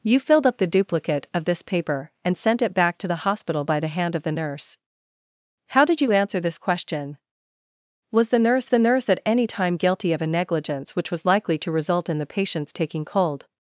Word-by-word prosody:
You 235 +4 +4
filled 305 0 +5
up 250 -1 +1
the 190 - +1
duplicate 165 -5 0
of 175 -3 -3
this 175 -1 0
paper, 155 -5 -3
and 180 0 +1
sent 225 +5 +1
it 215 -6 -1
back 175 -2 +2
to 190 - -6
the 175 -2 -2
hospital 165 -4 -2
by 155 0 0
the 160 - -3
hand 170 +2 -3
of 160 - -3
the 160 - -2
nurse. 155 -2 -6 0.9
How 270 +2 +6
did 330 -1 +1
you 270 -6 +3
answer 200 -1 +2
this 170 -2 -3
question 155 -5 -3 0.9
'Was 230 0 +3
the 245 - +4
nurse 250 +3 +2
the 245 - +4
nurse 240 -1 +3
at 185 - +3
any 230 +2 +3
time 185 -5 -1
guilty 180 +1 +1
of 160 - -3
a 160 - -2
negligence 160 -4 -3
which 175 -1 -3
was 170 -2 -5
likely 185 -4 +2
to 165 - -4
result 170 +2 -1
in 155 -2 -1
the 150 - -4
patient's 170 -6 -2
taking 160 -2 -4
cold?' 155 -4 -2
175 Hz, 215 wpm, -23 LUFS, 160-215 Hz, 0.9 s, How